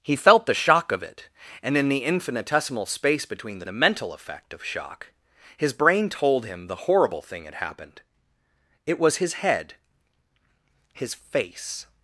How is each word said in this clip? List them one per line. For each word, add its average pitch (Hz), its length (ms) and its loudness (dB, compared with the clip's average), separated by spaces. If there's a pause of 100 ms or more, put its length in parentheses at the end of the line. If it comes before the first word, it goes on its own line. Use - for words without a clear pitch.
He 147 140 0
felt 208 300 8
the 120 80 2
shock 165 380 4
of 92 120 -2
it, - 260 -16 (320)
and 139 160 0
in 139 120 2
the 139 140 0
infinitesimal 139 840 -2
space 143 400 -2
between 104 340 -12
the 87 80 -12
the 95 60 -10
mental 117 400 -2
effect - 400 -14
of - 120 -16
shock - 460 -10 (460)
his 147 160 0
brain 185 360 4
told 139 360 2
him 90 220 -12
the 92 80 -6
horrible 120 480 2
thing 85 220 -14
had 76 100 -16
happened. 78 460 -10 (840)
It 160 120 -2
was 160 180 4
his 180 180 -2
head 98 400 -2 (1160)
his 123 200 -8
face. - 760 -6 (160)